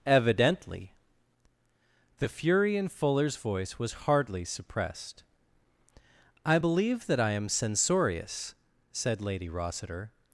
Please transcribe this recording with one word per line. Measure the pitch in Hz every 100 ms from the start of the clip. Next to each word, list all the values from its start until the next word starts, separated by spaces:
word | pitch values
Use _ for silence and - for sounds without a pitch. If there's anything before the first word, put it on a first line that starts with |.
Evidently." | - 139 117 110 123 185 - 90 95 _ _ _ _ _ _ _ _ _ _ _ _ _
The | 139
fury | - 156 185 208 202
in | 190
Fuller's | - 147 139 147 -
voice | 113 95 95 -
was | 117
hardly | - - 143 127 92
suppressed." | 87 - - - 85 - - - _ _ _ _ _ _ _ - _ _ _ _
I | - 165
believe | 165 170 220 240 -
that | 135
I | 110
am | 104 104
censorious," | - 113 104 - 185 139 85 - - - - _ _ _
said | - 127 107
Lady | 101 95 87
Rossiter. | 85 85 - - 85 110 _ _